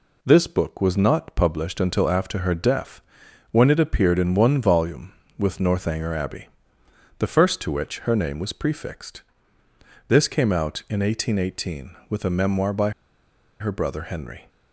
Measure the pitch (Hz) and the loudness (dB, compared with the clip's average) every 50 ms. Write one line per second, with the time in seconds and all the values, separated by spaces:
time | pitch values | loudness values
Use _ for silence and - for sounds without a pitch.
0 | _ _ _ _ _ 123 143 170 170 - _ - 80 - _ - 98 92 90 98 | _ _ _ _ _ 6 6 6 6 2 _ -2 -2 -2 _ 0 0 0 2 2
1 | 98 110 151 - - - _ - 92 82 76 76 80 87 - - 95 90 - 107 | 2 2 2 0 -4 -4 _ 2 2 2 2 -2 -6 -6 -2 -2 -2 0 0 0
2 | 92 73 90 92 95 - - 95 87 90 87 82 - 120 135 - - - - - | 0 2 0 0 -2 -4 -6 -4 -2 -2 -2 0 0 0 0 0 -6 -12 -20 -20
3 | _ _ _ _ - - - _ _ _ - 113 123 135 151 160 156 - - - | _ _ _ _ -20 -20 -20 _ _ _ 4 4 6 6 4 2 2 0 2 2
4 | 98 90 87 87 90 87 90 98 110 127 147 139 113 104 87 85 82 85 80 - | 4 4 4 2 2 2 2 4 4 4 2 2 2 4 4 4 2 -2 -6 -10
5 | - 92 _ _ _ _ _ - 98 95 - - 95 90 90 90 - 87 78 80 | -16 -18 _ _ _ _ _ -2 -2 -2 -2 0 0 0 0 0 -2 -4 -4 -4
6 | 80 82 82 78 73 67 - - - _ _ _ _ _ _ _ _ _ _ _ | -4 -4 -4 -4 -6 -6 -8 -14 -16 _ _ _ _ _ _ _ _ _ _ _
7 | _ _ _ _ 107 - - 156 180 185 - - - - 71 73 73 - - - | _ _ _ _ -6 0 2 2 2 2 2 -6 -6 -4 -4 -4 -4 -6 -10 -6
8 | - - 117 110 87 71 71 76 92 - - _ - 151 156 - - - - _ | -2 0 0 0 0 -2 -4 -6 -8 -8 -8 _ -4 -4 -4 -4 -10 -14 -14 _
9 | - - _ - _ _ _ _ _ _ _ _ _ _ _ _ _ _ - - | -20 -20 _ -20 _ _ _ _ _ _ _ _ _ _ _ _ _ _ -20 -20
10 | _ _ 110 147 - - - - 131 107 95 85 78 78 - - - _ 110 101 | _ _ 4 4 4 2 0 0 2 2 2 2 0 -2 -6 -10 -10 _ -4 -2
11 | 101 104 113 - - - 107 98 92 95 - - - 95 80 69 65 - - - | 0 -2 -2 -2 -4 -2 -2 -2 -2 -4 -4 -8 -8 -8 -8 -8 -12 -16 -20 -20
12 | _ _ 104 101 - 95 87 92 95 98 98 95 95 101 101 104 104 104 104 _ | _ _ -6 -4 -2 -2 0 0 0 0 0 0 -2 -2 0 -2 -2 -2 -2 _
13 | _ _ _ _ _ _ _ _ _ _ _ _ 107 107 98 92 82 71 69 80 | _ _ _ _ _ _ _ _ _ _ _ _ -6 -6 -4 -2 -4 -4 -4 -6
14 | 78 - 92 82 67 57 57 - - _ _ _ _ _ | -8 -8 -8 -10 -8 -12 -14 -18 -20 _ _ _ _ _